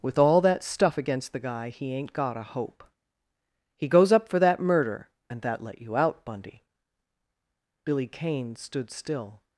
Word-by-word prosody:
With 130 +1 -5
all 150 +5 +7
that 185 -1 +3
stuff 190 -7 +1
against 135 -3 -3
the 135 - -7
guy, 120 -2 -7
he 130 +2 -8
ain't 135 +2 -7
got 135 -5 -3
a 115 - -9
hope. - - -9 0.9
He 150 - -5
goes 185 +5 +7
up 225 0 +5
for 180 - +1
that 180 -1 +5
murder, 160 - 0 0.2
and 120 -1 -12
that 115 -2 -4
let 115 - -13
you 115 +1 -8
out, 160 +1 +1
Bundy." 100 -4 -14 1.2
Billy 140 -4 -1
Kane 135 -4 -6
stood 125 0 -8
still. 110 -9 -8
135 Hz, 175 wpm, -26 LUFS, 120-160 Hz, 1.2 s, all